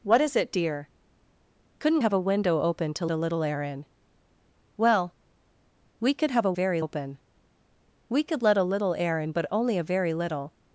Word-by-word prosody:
"What 225 +3 +6
is 300 -2 0
it, - - +1
dear?" 150 -5 -2 0.9
"Couldn't 310 0 +3
have 220 -5 +2
a 195 - +3
window 190 -4 +2
open 165 -2 -1
to 170 - -3
a 165 - 0
little 165 0 -1
air 150 -1 -2
in?" 145 0 -7 0.9
Well! 210 -6 +3 0.8
we 255 +5 +3
could 305 +1 0
have 235 -4 +2
a 190 - +3
very 180 -2 0
open. 145 -3 -5 0.9
We 275 +6 +2
could 310 -4 -4
let 210 -1 +6
a 190 - +5
little 190 -1 0
air 165 -1 0
in 155 0 -4
but 170 0 -1
only 225 +1 +1
a 175 - 0
very 180 -1 0
little. 160 -3 -4
180 Hz, 185 wpm, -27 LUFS, 160-215 Hz, 0.9 s, What